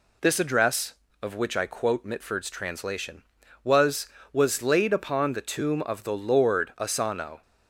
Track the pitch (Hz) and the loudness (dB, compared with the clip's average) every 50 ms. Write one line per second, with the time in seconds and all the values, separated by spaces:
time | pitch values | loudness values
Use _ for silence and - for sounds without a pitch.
0 | _ _ _ _ - 165 160 - 175 139 131 117 113 123 - - - - - _ | _ _ _ _ 0 2 2 2 -2 2 4 4 4 4 2 -2 -6 -8 -12 _
1 | _ _ _ _ - 104 101 104 117 117 - 98 92 - - - - 117 120 - | _ _ _ _ -10 -10 -4 -4 -4 -2 -2 -4 -4 -4 -4 -2 0 0 0 0
2 | - 101 113 - - - 107 95 - - - - 101 90 - - - 98 98 95 | -2 -8 -10 -10 -6 -6 -6 -6 -6 -8 -10 -8 -8 -8 -8 -8 -8 -8 -6 -6
3 | - - 82 82 _ _ _ _ _ _ - _ _ 123 135 139 147 147 143 - | -8 -12 -12 -20 _ _ _ _ _ _ -20 _ _ 4 6 6 6 4 2 -4
4 | - - _ - - - - 135 143 131 - - 117 131 147 170 208 220 202 190 | -10 -10 _ -20 -20 -4 2 2 2 2 2 -2 0 2 2 2 2 2 0 -2
5 | - - 143 135 143 143 127 107 - - - - 147 151 151 151 - - 110 104 | -2 -4 -2 0 0 -2 -2 -6 -8 -8 -6 -4 -2 -2 -2 -2 -2 -4 -6 -6
6 | - 110 104 101 101 107 127 139 131 117 104 90 85 - - - 113 107 - - | -4 -6 -4 -4 0 4 4 6 6 6 4 2 0 -2 -4 -8 -6 -4 -2 -2
7 | 113 110 104 90 78 78 80 80 _ _ _ _ _ | -2 -2 -4 -6 -8 -10 -12 -18 _ _ _ _ _